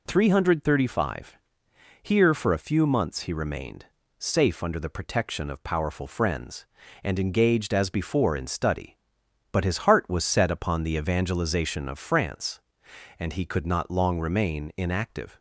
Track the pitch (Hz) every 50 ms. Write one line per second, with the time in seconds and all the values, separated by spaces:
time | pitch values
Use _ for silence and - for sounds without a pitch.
0 | _ - - 175 220 214 185 196 185 180 175 151 _ 160 147 139 131 120 - -
1 | 76 65 50 50 - - - _ _ _ _ _ _ _ _ _ - - - _
2 | _ - 202 208 190 165 156 - - 110 85 76 - - 147 160 156 147 131 117
3 | 87 76 - - - - 82 78 78 76 73 67 67 58 52 52 - _ _ _
4 | _ _ _ _ - - - 165 147 107 82 - 92 85 82 82 76 78 _ -
5 | 80 - - 120 110 - - - 76 71 67 - _ - 85 80 78 76 - -
6 | 69 65 - - 117 101 78 62 62 60 - - - _ _ _ - - - -
7 | - 98 92 95 95 95 87 113 113 117 117 113 104 - 107 98 98 92 - 101
8 | 87 - - 147 127 90 76 67 90 123 - - - 113 85 - 50 - _ _
9 | _ _ _ _ _ _ _ _ _ _ - 98 85 92 85 - - - 110 -
10 | - - 90 85 - - - 110 92 82 85 - - 90 85 82 80 80 80 78
11 | 76 87 90 90 92 87 92 87 85 80 82 87 80 - - 78 71 67 69 -
12 | - - 165 160 110 73 50 _ - - - - _ _ _ _ _ - - -
13 | - - - _ 87 82 - 95 87 - - 92 73 85 87 85 - - 90 92
14 | 92 90 87 82 82 80 87 107 107 87 78 73 73 78 - - 92 85 90 98
15 | 113 _ _ - 58 - - _